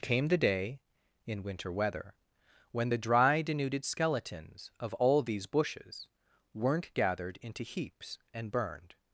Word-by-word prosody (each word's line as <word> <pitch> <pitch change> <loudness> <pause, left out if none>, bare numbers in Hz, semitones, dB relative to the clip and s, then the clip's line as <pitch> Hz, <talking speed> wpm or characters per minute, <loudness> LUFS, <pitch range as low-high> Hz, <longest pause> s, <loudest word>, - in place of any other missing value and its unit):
Came 130 +2 +2
the 180 +2 +5
day, 100 - +1 0.5
in 105 -4 -5
winter 95 -2 -6
weather, 105 +3 -2 0.6
when 120 0 -1
the 120 0 +2
dry 120 +7 +6
denuded 140 -3 -2
skeletons 125 - -2
of - - -6
all 135 +4 +6
these 105 -5 -4
bushes 150 +9 -2 0.5
weren't 130 +10 0
gathered 90 0 0
into 115 -2 -8
heaps - - -8 0.2
and 115 -2 -7
burned. 95 -7 -4
120 Hz, 140 wpm, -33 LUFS, 100-140 Hz, 0.6 s, dry